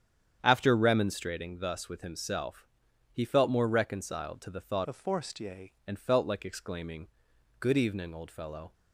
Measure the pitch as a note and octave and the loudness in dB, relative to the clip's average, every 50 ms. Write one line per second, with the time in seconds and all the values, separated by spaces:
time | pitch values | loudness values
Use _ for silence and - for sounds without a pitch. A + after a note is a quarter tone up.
0 | _ _ _ _ _ _ _ _ - B2 B2+ - - C3+ A#2+ A2 A2 A#2 A2+ A2 | _ _ _ _ _ _ _ _ 4 4 4 6 6 6 6 8 6 6 6 6
1 | G#2 G2 - - - F2 E2+ E2 F2 F2 F2+ F2 F#2 F2+ E2+ - - - F2 - | 4 2 -2 -4 -8 -6 -6 -6 -8 -10 -8 -6 -6 -6 -4 -6 -8 -10 -10 -10
2 | - F2 D#2+ - - - G2+ E2+ C#2+ B1 - - _ _ _ _ _ _ _ _ | -10 -10 -10 -10 -6 -4 -4 -4 -4 -6 -10 -14 _ _ _ _ _ _ _ _
3 | _ _ _ - A#2+ - - C#3+ C3 - B2+ A#2+ A#2+ A2+ A2 A2+ G#2+ - G#2 G2 | _ _ _ -4 -4 2 4 4 4 6 4 2 2 4 4 2 2 0 -4 -8
4 | - - - D#2+ D#2 D2+ F2 - - - F2+ F#2 - _ G#2 F#2+ F#2 C#3 B2+ - | -6 -6 -6 -6 -6 -8 -10 -12 -14 -12 -12 -12 -8 _ -2 -2 -2 -4 -6 -8
5 | _ F#3+ F#3+ F3+ C3 - - - A2 G2 F#2 F#2+ F#2+ F#2+ _ _ _ - G2+ - | _ -2 -2 -2 -4 -8 -12 -10 -10 -10 -10 -12 -16 -18 _ _ _ -10 -10 -8
6 | - - B2+ B2+ - F2+ G2+ - - F#2+ - - _ - F2 E2+ E2 E2 D#2+ D#2+ | 2 4 4 4 4 2 -4 -4 -6 -10 -12 -10 _ -8 -8 -6 -6 -8 -8 -10
7 | E2 - _ _ _ _ _ _ _ _ _ _ - B2 C#3 C#3 B2 A2 G2+ G2 | -12 -16 _ _ _ _ _ _ _ _ _ _ 0 2 2 2 2 0 -2 -4
8 | F2 E2 D#2+ D#2+ E2 E2 - - E2 D#2 D2+ D#2 D#2+ - _ _ _ _ | -6 -8 -8 -10 -12 -12 -12 -10 -10 -10 -10 -10 -12 -14 _ _ _ _